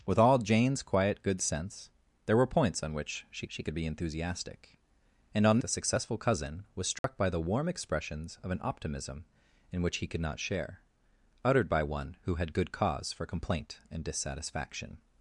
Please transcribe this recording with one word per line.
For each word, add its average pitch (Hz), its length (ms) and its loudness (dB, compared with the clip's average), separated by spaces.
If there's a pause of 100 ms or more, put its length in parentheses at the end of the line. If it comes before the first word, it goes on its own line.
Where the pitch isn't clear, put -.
With 92 140 2
all 127 220 8
Jane's 113 420 4
quiet 98 400 2
good 95 200 0
sense, - 500 -4 (340)
there 110 120 4
were 127 100 6
points 127 340 2
on 76 140 -4
which - 340 -6
she - 160 -8
she - 160 -12
could 78 140 -4
be 80 100 -2
enthusiastic, 80 920 -4 (560)
and 107 120 6
on 110 120 8
the 131 100 0
successful - 480 -2
cousin 85 480 -2 (100)
was 92 140 -4
struck - 300 -6
by 98 100 2
the 85 120 0
warm 110 280 0
expressions 80 760 -6
of 95 60 -6
an 90 120 -2
optimism 71 640 -6 (440)
in 90 120 -2
which 87 160 0
he 90 100 -4
could 82 140 -4
not 78 180 -4
share, 92 400 -4 (640)
uttered 123 240 4
by 80 160 4
one 71 380 -4
who 90 140 0
had 80 180 -2
good 92 180 0
cause - 400 0
for - 140 -6
complaint - 540 -4 (100)
and - 160 -6
dissatisfaction. - 960 -8 (180)